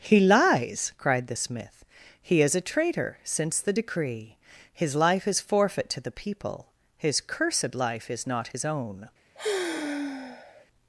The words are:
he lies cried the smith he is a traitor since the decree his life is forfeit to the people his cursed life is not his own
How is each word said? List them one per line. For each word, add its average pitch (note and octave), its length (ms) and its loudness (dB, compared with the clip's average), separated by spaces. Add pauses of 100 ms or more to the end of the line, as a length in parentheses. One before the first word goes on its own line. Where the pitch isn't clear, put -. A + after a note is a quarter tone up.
he G#3+ 160 6
lies F#3+ 760 4
cried B2+ 300 0
the A#2+ 100 -6
smith - 500 -8 (360)
he E3 200 4
is C#3+ 140 4
a F3+ 60 2
traitor D#4 640 -2
since - 340 -2
the G3+ 140 -2
decree C#3+ 680 -4 (340)
his D3 220 -2
life E3+ 320 4
is G3 140 0
forfeit G3+ 500 0
to - 100 -4
the B2 120 -8
people - 560 -8 (280)
his - 240 0
cursed - 540 -2
life A#2 340 -4
is A#2+ 200 -6
not A#2+ 200 -2
his B2+ 160 -8
own A2+ 440 -6 (1800)